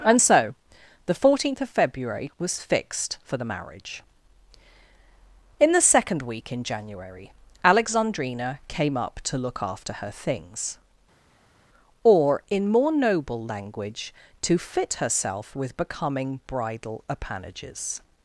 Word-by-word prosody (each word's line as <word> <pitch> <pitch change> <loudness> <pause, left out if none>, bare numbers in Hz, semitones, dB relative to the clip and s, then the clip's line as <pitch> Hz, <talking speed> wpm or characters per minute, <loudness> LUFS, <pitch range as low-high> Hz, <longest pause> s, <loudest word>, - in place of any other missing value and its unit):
And 225 +3 +8
so 230 - +7 0.5
the 180 - +1
fourteenth 275 - +3
of 270 - -3
February 130 - -1
was 180 +2 -2
fixed - - -2
for - - -4
the - - -7
marriage. - - -10 1.6
In 300 +3 +7
the 360 - +6
second 215 - +6
week 115 +1 -9
in 120 0 -5
January 95 -4 -10 0.3
Alexandrina 180 - +2
came 150 -6 -1
up 120 - -5
to 140 - -2
look 125 -1 -5
after 95 -2 -6
her - - -9
things; - - -5 1.3
or, 160 -11 +6
in 200 0 +1
more 260 +8 +4
noble 170 - +1
language, 105 0 -9 0.3
to 170 0 +3
fit 370 - -3
herself - - -1
with 135 -2 -6
becoming 135 -6 -4
bridal 110 -3 -7
appanages. - - -8
140 Hz, 120 wpm, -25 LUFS, -, 1.6 s, And